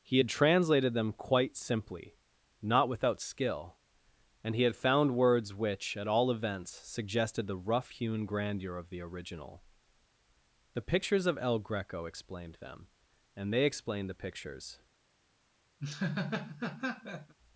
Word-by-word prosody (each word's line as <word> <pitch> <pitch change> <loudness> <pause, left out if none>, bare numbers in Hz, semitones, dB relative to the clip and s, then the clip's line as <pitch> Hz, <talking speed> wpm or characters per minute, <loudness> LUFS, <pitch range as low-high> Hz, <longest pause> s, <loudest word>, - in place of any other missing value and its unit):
He 130 - +3
had 130 -4 +6
translated 150 -5 +6
them 110 -2 +1
quite 130 +4 +2
simply, 110 -4 -5 0.5
not - - +5
without - - 0
skill, - - -4 0.7
and 110 0 -3
he 125 - +4
had 120 -2 +4
found 135 0 +4
words 120 -5 +4
which 100 -1 -2
at 100 +1 -5
all 120 +4 +4
events 100 -6 -4
suggested 115 -1 -3
the 100 -2 -4
rough 115 +7 -1
hewn 110 -3 -3
grandeur 100 -3 -3
of 90 0 -10
the 90 -2 -9
original. 85 -4 -12 1.1
The - - -4
pictures 185 +2 +2
of 175 -5 +2
El 120 -3 +1
Greco 100 -4 -6
explained 85 0 -12
them, - - -15 0.5
and 100 +1 -5
they 130 +5 +5
explained 105 -8 -2
the 95 - -8
pictures. - - -10
110 Hz, 130 wpm, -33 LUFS, 95-125 Hz, 1.1 s, had